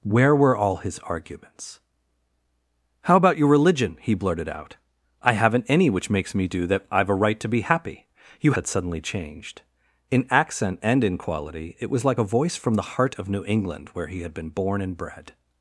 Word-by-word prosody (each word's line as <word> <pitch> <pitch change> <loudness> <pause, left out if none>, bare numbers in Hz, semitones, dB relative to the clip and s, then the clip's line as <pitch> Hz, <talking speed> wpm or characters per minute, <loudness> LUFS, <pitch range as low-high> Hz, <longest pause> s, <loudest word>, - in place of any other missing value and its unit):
Where 125 +8 +5
were 140 -3 +5
all 100 -3 0
his - - -8
arguments? - - -11 1.2
"How 175 - +6
about 185 -1 +5
your 145 -2 +4
religion?" 145 - +4
he 110 - 0
blurted 85 -5 -3
out. - - -12 0.4
"I - - +4
haven't 115 +2 +2
any 165 +7 +5
which 90 - -3
makes 100 -3 -1
me 95 -2 -1
do 90 -1 -4
that 100 +1 -1
I've 100 +1 +1
a - - +4
right 105 +2 +1
to - - -6
be 115 +1 0
happy!" 165 +4 -2 0.3
"You - - +4
had - - -3
suddenly 85 -4 -3
changed. 80 -4 -9 0.5
In - - +2
accent 95 - +1
and 115 +4 +3
in 90 -4 -1
quality 80 +1 -8
it - - -7
was 135 0 -1
like 125 -3 +2
a 115 0 +1
voice 165 +6 0
from 120 -3 -1
the 95 -4 -4
heart 130 +1 0
of 95 - -9
New 100 -1 -4
England 105 -4 -3
where - - -6
he 95 -1 -10
had 85 -2 -11
been 80 0 -9
born 100 +2 -3
and 95 -2 -6
bred. - - -13
100 Hz, 205 wpm, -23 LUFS, 90-125 Hz, 1.2 s, How